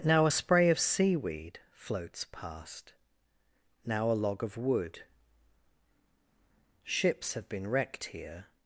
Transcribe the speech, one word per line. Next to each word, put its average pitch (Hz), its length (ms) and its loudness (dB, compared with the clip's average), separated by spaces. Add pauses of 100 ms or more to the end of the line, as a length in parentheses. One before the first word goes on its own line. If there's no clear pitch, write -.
Now 156 220 6
a 156 60 6
spray 175 400 4
of 160 100 4
seaweed 101 800 0 (140)
floats - 580 -8
past - 640 -12 (920)
now 113 240 0
a - 20 4
log 104 300 0
of 110 140 -8
wood. 113 460 -2 (1800)
Ships - 520 -2
have 107 120 -10
been 98 200 -6
wrecked 127 380 -2
here. 82 420 -12 (180)